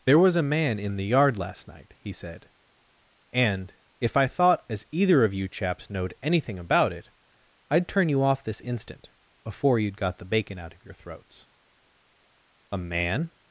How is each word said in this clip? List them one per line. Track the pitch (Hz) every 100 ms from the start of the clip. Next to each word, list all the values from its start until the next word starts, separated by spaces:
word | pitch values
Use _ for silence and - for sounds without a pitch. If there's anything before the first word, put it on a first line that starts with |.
"There | - 151
was | 185
a | 170
man | 143 151 151 104
in | 101
the | 98
yard | 98 127 143 101
last | 87 - -
night," | 78 - -
he | 104
said; | 90 87 82 - _ _ _ _ _ _ _ _
"and, | 123 117 95 95 _ _ _
if | 120 143
I |
thought | 131 - 180 175 -
as | 107 -
either | 160 190 151
of | 110
you | 98 95
chaps | - 92 90 -
knowed | 98 92 -
anything | 147 175 - 95
about | 87 165 120
it, | 85 - _ _ _ _ _ _
I'd | 156 175
turn | 196 170
you | 139
off | 135 135
this | - 104
instant, | 123 120 - - - _ _ _
afore | - - 139 120
you'd | 104 98
got | 95 -
the |
bacon | 95 110 - 92
out | 82
of | -
your | 90
throats." | 87 - 82 _ - - _ _ _ _ _ _ _ _ _ _ _ _
"A | 95
man? | 87 85 87 107 165 _ _